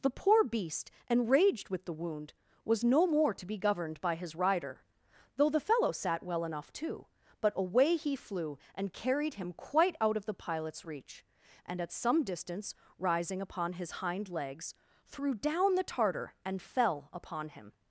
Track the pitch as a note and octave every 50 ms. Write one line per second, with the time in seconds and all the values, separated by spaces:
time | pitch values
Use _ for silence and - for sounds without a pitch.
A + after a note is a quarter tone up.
0 | - C4+ - - - G4 G#4+ A4+ F#4+ A3 A#3 A3+ F#3 D#3+ - - - - _ -
1 | _ _ A#3+ B3 A#3+ G#3+ C4 D4+ F#4+ G4+ C#4+ - - - F#3 F3 _ F3+ D#3+ D3+
2 | E3+ E3+ D#3 D3+ D3+ D3 _ _ _ _ _ _ _ - A3+ G#3 A#3 A#3 B3+ D4+
3 | F4+ F4 D4+ D4+ D#4 B3 - - - F3 G#3+ G3 F#3+ G#3 G3+ F3 E3+ D#3 D#3+ -
4 | - F3 E3 E3 F3+ D#3+ D#3 D#3+ F3+ F#3+ G3 F3 C#3+ C3+ B2+ - _ _ _ _
5 | _ _ _ - - _ _ - D4 D4+ B3+ D4+ - - A4+ B4 E4 G#3 E3 -
6 | - F3+ E3 - - F3 F3 E3+ E3+ E3 D#3+ D3+ C#3+ - - - D4 D#4+ - -
7 | - _ _ _ _ _ - _ - G#3 - - F#3+ F3+ F3+ B3 C#4 D#4+ F4 D#4
8 | - D4 C#4 - - - G3+ F3+ E3 D3+ C#3+ - - - - E3 G3 F#3+ - -
9 | - B3+ C4 D4 D4 D#4 - G3 F#3 F3+ - - - - - D4+ E4+ F#4+ - -
10 | A3 G#3+ G#3+ G#3+ G3+ - G3+ - - - E3 D#3+ D#3+ D#3 - - - E3 D#3 C#3
11 | - - - - _ _ _ _ _ - - - _ - F3+ F3 F3 E3+ - -
12 | - A#3 C#4 E4 C4 F#3+ F3+ E3 - - F3 G3 G#3 - - _ _ - _ -
13 | F3 F#3 E3+ E3+ F3 - F#3+ F#3 G3 - - F#3+ E3+ F3 F3 E3+ F3+ E3 - -
14 | G3 F3 F3 F#3+ G#3+ F#3+ F3 E3 C#3+ C3+ C#3 D#3+ - - - _ _ _ _ _
15 | _ _ - - C#4 C#4+ B3+ G3+ - D4 D4+ E4+ F#4+ G4+ F#4 F4+ - - - -
16 | A3 G3 D#3+ C3+ A#2+ - _ _ _ F#3+ F#3+ F#3 - - - B3+ A#3+ G3 D3+ D3
17 | C#3 - - F3+ - - F3 D#3 D3+ D3+ - C3 G#2+ G#2 _ _ _ _